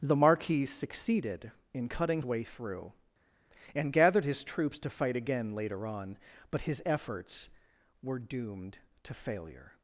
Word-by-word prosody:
The 150 +1 +5
Marquis 155 0 +7
succeeded 190 - -2 0.2
in 120 -2 -3
cutting 165 +4 0
way 120 -2 -1
through, 110 -5 -9 0.8
and 145 -1 0
gathered 175 +7 +8
his 140 -1 -2
troops 150 0 -2
to 150 - -5
fight 125 -3 0
again 120 -3 -1
later 105 -1 -4
on; 100 -2 -7 0.3
but - - -1
his - - -3
efforts - - -3 0.5
were 130 0 -4
doomed 105 -5 -8 0.3
to - - -10
failure. - - -9
130 Hz, 140 wpm, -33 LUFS, 110-150 Hz, 0.8 s, gathered